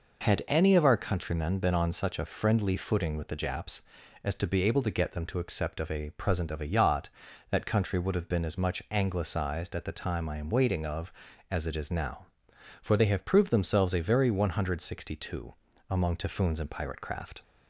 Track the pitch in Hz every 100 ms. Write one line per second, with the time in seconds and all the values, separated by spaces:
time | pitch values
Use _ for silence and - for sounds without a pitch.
0 | _ _ - 101 - 151 190 185 151 113
1 | - 92 - 85 80 95 92 87 85 80
2 | 95 - 82 - 110 113 101 90 - 104
3 | 82 78 76 78 71 69 - - - -
4 | - - 101 - 87 95 98 131 120 92
5 | 87 87 82 90 85 - 80 - 78 78
6 | 76 - - 87 85 78 76 107 95 73
7 | - - - - _ 92 - 104 92 92
8 | 90 90 82 87 82 92 92 - - 107
9 | 98 90 80 85 73 76 85 85 - -
10 | 92 85 80 76 78 117 127 85 78 76
11 | 85 - - - _ 90 80 78 73 85
12 | 69 - - _ _ _ - - - 104
13 | 107 98 - 196 190 110 92 104 95 90
14 | 80 123 127 98 101 107 92 87 - -
15 | - 78 - 73 58 - _ _ _ 92
16 | 90 85 98 - 90 80 76 - 73 -
17 | - - - - _ _